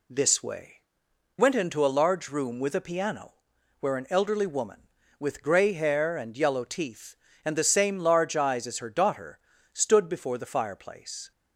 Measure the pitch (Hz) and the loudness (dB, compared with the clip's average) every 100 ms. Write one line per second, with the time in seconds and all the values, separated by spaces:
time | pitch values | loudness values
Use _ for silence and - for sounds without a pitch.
0 | _ 127 131 - 113 95 87 - _ _ | _ 0 2 2 -2 -10 -14 -20 _ _
1 | _ _ _ - 254 262 175 147 143 135 | _ _ _ 2 4 4 0 2 2 4
2 | 165 185 - 147 131 120 139 185 - 175 | 2 2 -4 -4 -4 -2 -2 -2 -4 -4
3 | 208 208 - _ _ _ _ _ 139 131 | -4 -6 -14 _ _ _ _ _ -4 -4
4 | 131 185 202 208 196 139 107 95 _ _ | 0 0 2 -2 -2 -2 -6 -10 _ _
5 | _ _ 143 - 143 175 202 170 156 143 | _ _ -6 -4 2 4 4 0 0 0
6 | 160 165 113 113 151 131 120 - 143 107 | -2 -4 -10 0 0 0 -6 -6 -8 -8
7 | - - _ _ 151 156 151 202 202 196 | -20 -20 _ _ -4 0 2 4 2 2
8 | 165 165 165 156 139 123 120 - 117 107 | 4 4 4 0 0 -2 -6 -10 -6 0
9 | 196 147 82 - _ _ _ - - 214 | 0 0 -14 -18 _ _ _ -6 4 4
10 | 170 165 135 123 117 135 110 95 - - | 4 -6 -4 -6 -4 -4 -4 -8 -14 -16
11 | - - - _ _ | -16 -16 -16 _ _